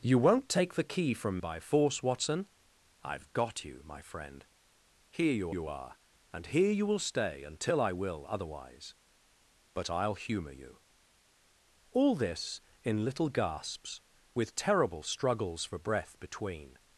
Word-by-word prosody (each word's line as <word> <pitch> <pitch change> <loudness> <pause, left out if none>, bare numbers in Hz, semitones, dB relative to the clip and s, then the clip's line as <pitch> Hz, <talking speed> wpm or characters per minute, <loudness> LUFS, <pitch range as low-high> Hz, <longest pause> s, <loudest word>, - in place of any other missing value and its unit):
"You 130 +2 +6
won't 240 - +6
take 185 -1 +3
the 165 - +1
key 160 -9 0
from 105 -4 -3
by 80 -2 -5
force, 145 - +4
Watson, 150 +9 +1 0.5
I've - - -8
got - - 0
you, 65 +2 -14
my 75 -2 -13
friend. 70 -4 -12 0.6
Here 160 -5 +3
you 95 -5 -2
you 85 -3 -4
are, - - -9 0.4
and 85 +2 -10
here 185 +8 +5
you 210 0 +2
will 210 -2 +2
stay 70 - -1
until 75 +1 0
I - - +3
will 90 -5 -4
otherwise. 65 -7 -8 0.8
But - - -3
I'll 105 +4 0
humour 90 - -4
you." 65 0 -18 1.1
(All 265 0 +6
this 85 - -2 0.2
in 110 -1 +1
little 140 +4 0
gasps, 120 - -3 0.3
with - - -1
terrible 75 - +3
struggles 110 - 0
for - - -7
breath - - -2
between.) 75 -11 -9
105 Hz, 150 wpm, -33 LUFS, -, 1.1 s, You